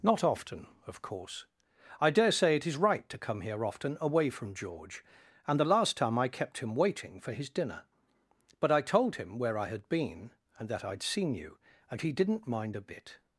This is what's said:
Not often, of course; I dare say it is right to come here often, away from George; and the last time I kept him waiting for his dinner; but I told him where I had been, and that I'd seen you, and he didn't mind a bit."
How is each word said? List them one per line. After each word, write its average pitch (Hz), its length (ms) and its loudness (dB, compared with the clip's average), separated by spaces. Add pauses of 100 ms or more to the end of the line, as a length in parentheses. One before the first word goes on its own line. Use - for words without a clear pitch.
Not 208 200 4
often, - 440 0 (200)
of - 140 -14
course; - 440 -12 (540)
I 151 100 6
dare 214 220 6
say 165 240 4
it 147 100 -2
is 165 100 -2
right 185 340 2
to - 80 -12
come 104 240 -4
here 107 220 -4
often, 143 380 -4
away 156 280 2
from 101 240 -8
George; 87 500 -12 (440)
and 147 120 2
the 151 60 6
last 196 300 4
time 117 240 2
I 127 80 2
kept - 300 -6
him 110 180 -6
waiting 117 440 -2
for - 140 -8
his 139 160 -8
dinner; - 360 -4 (760)
but 151 120 2
I 151 100 6
told 226 340 4
him 95 220 -8
where 117 200 0
I 101 120 -2
had 107 200 -6
been, 117 420 -2 (280)
and 110 100 -6
that 113 140 -4
I'd 101 200 -6
seen 175 300 0
you, 78 240 -8 (320)
and 120 120 -6
he 160 100 -2
didn't 208 360 0
mind 110 300 -2
a 104 60 -6
bit." - 380 -16 (180)